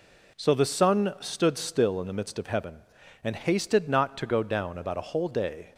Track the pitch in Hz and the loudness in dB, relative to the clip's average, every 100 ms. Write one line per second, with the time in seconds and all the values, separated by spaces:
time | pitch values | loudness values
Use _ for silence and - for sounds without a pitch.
0 | _ _ _ - - 135 139 - 185 202 | _ _ _ -2 2 4 2 4 4 4
1 | 202 - - - 170 139 - - 110 95 | 0 -4 -12 0 2 2 -2 2 2 2
2 | 92 98 101 - - 110 90 80 _ _ | -4 -6 -6 -8 -4 -4 -4 -16 _ _
3 | - - 113 - - 196 - 214 156 135 | -20 -8 -6 -4 0 0 2 0 4 2
4 | 139 - - 117 107 107 90 87 87 90 | 2 -4 -2 0 0 -2 -2 -6 -6 -6
5 | - 160 170 123 90 78 85 | -4 -4 -2 -2 -2 -6 -16